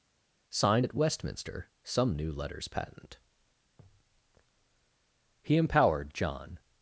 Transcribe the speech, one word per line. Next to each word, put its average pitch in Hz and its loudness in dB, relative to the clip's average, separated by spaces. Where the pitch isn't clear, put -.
signed 113 2
at - -4
Westminster - -4
some 120 0
new 78 -2
letters 73 -8
patent. - -10
He 147 2
empowered 104 4
John 73 -4